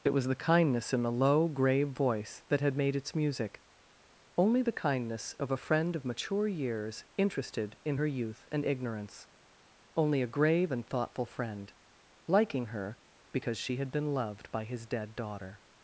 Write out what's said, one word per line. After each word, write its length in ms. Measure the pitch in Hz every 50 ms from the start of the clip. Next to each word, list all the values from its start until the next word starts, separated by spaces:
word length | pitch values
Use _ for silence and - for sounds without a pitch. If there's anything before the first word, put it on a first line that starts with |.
| _
It 100 | 143 131
was 120 | 139 123
the 100 | 127 131
kindness 580 | - - - 165 175 170 151 123 120 113 - -
in 100 | 123 120
the 80 | 117
low, 360 | 120 120 131 139 143 156 165
grave 420 | 165 147 131 131 131 131 139 147 143
voice 540 | 131 - 139 127 113 107 110 - - - -
that 120 | - 147 135
had 160 | 143 143 131
made 200 | 139 139 139 135
its 180 | 139 - - -
music: 480 | 156 151 147 135 - 113 101 - - _ _ - - - - - - - - - - - - -
only 280 | - 180 214 233 254 247
the 180 | 240 214 -
kindness 540 | - 151 135 127 120 113 113 113 - - -
of 160 | - 143 120
a 120 | 135 131 -
friend 320 | - 156 156 165 175 170
of 80 | 156 123
mature 440 | 123 117 - - - 196 202 214
years 580 | 214 190 160 139 123 113 110 107 110 110 - - - -
interested 600 | - 196 202 - - 123 - - - 107 104 - - -
in 140 | 156 143
her 80 | 135 151
youth 420 | 151 139 127 117 110 107 - - -
and 140 | - 151 143
ignorance, 640 | 151 139 123 127 120 113 107 104 104 - - - - - _ - - - _ - - - - - - -
only 240 | 170 156 151 147 135
a 120 | 127 117 120
grave 380 | 143 151 156 165 175 180 170
and 140 | 143 120 117
thoughtful 400 | - - 127 117 - - - 120
friend, 480 | - - - 123 113 104 101 101 101 - - - - - - _ _ - - _
liking 400 | - 175 202 220 214 - 131 120
her 280 | 107 117 107 98 101 113 - _ - _ - - - -
because 240 | 131 - 123 117
she 180 | - - - 127
had 160 | 123 139 131
been 220 | 127 147 151 147 143
loved 360 | 135 117 107 104 101 - -
by 140 | - 110 110
his 220 | 110 123 117 113
dead 300 | 113 127 113 107 107 110
daughter. 460 | - 113 107 104 98 95 95 107 - - - - -